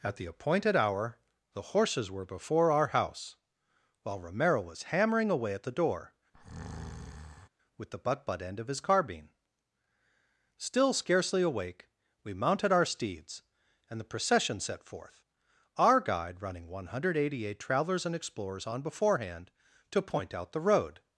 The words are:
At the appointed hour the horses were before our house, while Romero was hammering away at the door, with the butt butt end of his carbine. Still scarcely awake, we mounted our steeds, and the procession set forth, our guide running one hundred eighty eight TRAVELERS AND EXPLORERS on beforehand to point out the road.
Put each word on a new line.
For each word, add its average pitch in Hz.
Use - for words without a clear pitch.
At 104
the 92
appointed 190
hour 107
the -
horses 143
were 95
before 156
our 147
house, -
while 101
Romero 110
was 85
hammering 220
away 117
at 98
the 131
door, 123
with -
the 92
butt 135
butt 92
end 92
of 113
his 135
carbine. 117
Still 269
scarcely 180
awake, 104
we 104
mounted 180
our 175
steeds, -
and 113
the -
procession 117
set -
forth, -
our 233
guide 90
running 90
one 92
hundred 156
eighty 147
eight 104
TRAVELERS 165
AND 170
EXPLORERS 95
on 120
beforehand 127
to 196
point 151
out 92
the 160
road. 131